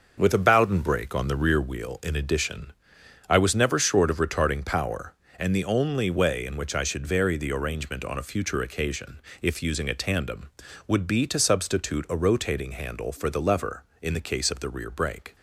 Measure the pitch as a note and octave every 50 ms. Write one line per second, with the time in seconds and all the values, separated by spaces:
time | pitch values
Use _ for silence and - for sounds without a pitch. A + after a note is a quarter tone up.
0 | _ _ _ - F#2 G2+ - G#2 F#2 A2+ A2+ A2+ A2+ G2 G2+ F2 D2 D2+ C#2 A#1
1 | A1 - - C#2 B1+ C#2 C#2+ C#2 D#2 D#2+ D#2 D2 C2 B1+ C2 A#1 A1+ B1 B1 -
2 | - E2 D2+ D2 C#2+ C2+ D#2 D2+ - - - - - C#2 - _ _ _ _ -
3 | - - - - - - E2 F#2+ G2 F#2 - A2 B2 B2 - - - - - G2+
4 | E2+ E2 D#2+ D#2 D#2+ D2+ - - D#2 D2 C#2+ C#2 C#2 - - E2+ D2 A1+ A1 -
5 | - - _ _ _ _ - - E2 F#2 F#2+ G2 E2+ F2+ A2 B2 C#3 D#3 D3 C3
6 | A2+ F#2 E2+ F2 F#2 D#2+ C2 B1+ B1 C2+ C#2 D2 D2 C#2+ - C#2+ C#2+ - - C#2+
7 | C#2 D#2 F#2 F#2 F#2+ F#2+ E2 D2 C#2+ C#2 C#2 C#2 C#2+ D2+ D#2+ D#2 C#2+ - C2+ C2
8 | - - C2+ C2+ C2+ - - G#2 G2 - - C#2 B1+ C2+ - - D2+ C#2+ C#2 -
9 | - - - - _ - - - - F2 D#2 - F2 E2 D#2 D#2+ D2 C#2 B1+ -
10 | - F#2+ G2 F2+ C#2 B1 A1+ - - - _ - - - - - - - A2 G#2
11 | F2+ F2 G#2 A2+ C#3+ D3+ - D3 - - G#2 G2 - - - F#2 - - D2+ D2
12 | - - E2+ D#2+ E2+ F#2+ A#2 A#2 - - D2 C2 C2+ B1+ B1+ - C2+ B1 A#1 A#1
13 | A1 B1+ - - - D2+ - D2 D#2 F#2+ G2+ F#2+ - - - - _ _ _ _
14 | - E2 D#2+ D#2+ - - - B1+ C2 - - - - C2+ B1+ C2 A1+ A1+ A#1 -
15 | E2 C#2+ - - _ - _ _